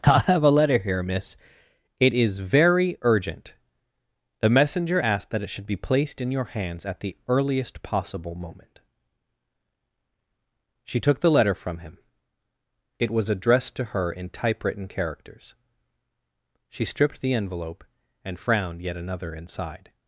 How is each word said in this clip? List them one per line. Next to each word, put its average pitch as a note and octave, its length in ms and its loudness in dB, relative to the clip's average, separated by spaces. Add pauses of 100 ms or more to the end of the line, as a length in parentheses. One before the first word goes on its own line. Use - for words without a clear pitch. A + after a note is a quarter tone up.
"I C#3+ 240 6
have F3+ 160 2
a D3+ 60 8
letter C#3+ 300 4
here, F#2+ 240 -2
miss. F#2+ 340 -4 (600)
It C3 140 4
is A2 260 2
very E3+ 640 4
urgent. G#2+ 500 0 (840)
The A2+ 100 4
messenger D#3+ 520 2
asked G#2+ 320 -2
that G#2 120 -4
it G#2 60 -8
should G2+ 180 -10
be G2+ 100 -2
placed C#3 440 -2
in B2 100 -4
your C3 140 -2
hands F2 400 -6
at F#2+ 160 -8
the F#2+ 160 -6 (100)
earliest C3 560 0
possible F2 520 -4
moment." F2 440 -14 (2000)
She A#2 160 -4
took C#3+ 200 2
the E3+ 100 4
letter G#2+ 240 4
from E2+ 240 -8
him. D#2+ 180 -16 (1000)
It A2+ 120 0
was A2 180 0
addressed A#2 480 2
to G#2+ 80 -4
her F2+ 260 -2
in A2 180 -8
typewritten G2+ 580 -2
characters. - 680 -8 (1120)
She - 160 -4
stripped - 360 -2
the C3 120 -2
envelope F2 500 -4 (400)
and F#2 160 -8
frowned F2+ 460 -2
yet F2 140 -4
another F2 380 -6
inside. E2 580 -10 (160)